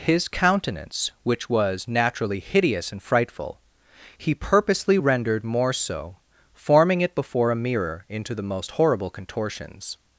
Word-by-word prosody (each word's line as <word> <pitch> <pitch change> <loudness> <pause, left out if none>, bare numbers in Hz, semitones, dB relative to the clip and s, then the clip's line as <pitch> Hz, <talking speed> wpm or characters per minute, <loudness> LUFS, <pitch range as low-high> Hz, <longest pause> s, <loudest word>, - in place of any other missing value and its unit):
His 170 +1 +2
countenance, 185 +2 0
which 120 0 -2
was 100 -5 0
naturally 120 -4 0
hideous 175 - +1
and 100 -1 -11
frightful, 120 +1 -1 0.6
he 155 - -1
purposely 195 +1 +3
rendered 120 - +1
more 120 +3 0
so, 90 -7 -4 0.4
forming 165 +5 +5
it 180 0 0
before 120 -4 0
a - - +1
mirror 115 -8 -3
into 110 +3 -7
the 110 - -6
most 95 -2 -6
horrible 120 - +2
contortions. 95 +4 -8
120 Hz, 135 wpm, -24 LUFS, 105-160 Hz, 0.6 s, forming